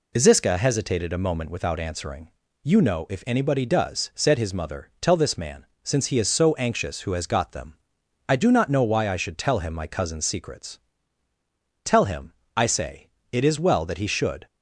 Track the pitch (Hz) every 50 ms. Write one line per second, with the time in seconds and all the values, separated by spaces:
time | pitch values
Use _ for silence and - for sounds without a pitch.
0 | _ _ _ 117 131 214 233 - - 98 90 90 107 131 117 110 95 - 95 87
1 | 85 82 87 87 92 95 85 82 80 78 85 92 - 90 82 82 82 80 80 -
2 | - 85 67 69 78 - _ _ _ _ _ _ _ 135 185 226 170 110 87 80
3 | 80 - 95 - - - 120 131 135 151 143 135 127 117 180 160 87 67 - -
4 | - - _ - - 151 151 117 113 95 92 92 82 76 73 69 - _ _ _
5 | - 160 180 165 151 123 - - 85 73 71 69 - _ _ _ _ - - 143
6 | - - 139 120 104 - - - 165 160 151 - 127 120 110 - - 73 - -
7 | - 101 90 87 85 - - 95 85 _ - 65 64 78 - _ _ _ _ _
8 | _ _ _ _ _ - 135 131 175 240 247 240 208 - 139 135 127 107 107 110
9 | 110 101 92 90 - - 82 - - 139 131 98 80 82 80 82 78 - - -
10 | 95 82 80 78 - - - 85 - - 64 - - - - _ _ _ _ _
11 | _ _ _ _ _ _ _ _ _ _ _ _ _ _ _ _ _ - - 226
12 | 190 120 90 71 69 82 _ _ _ _ _ 117 120 117 - - 85 69 71 -
13 | _ _ _ _ _ _ - 123 131 151 156 143 165 185 135 85 82 87 85 78
14 | 107 98 - - 135 95 69 69 - _ _ _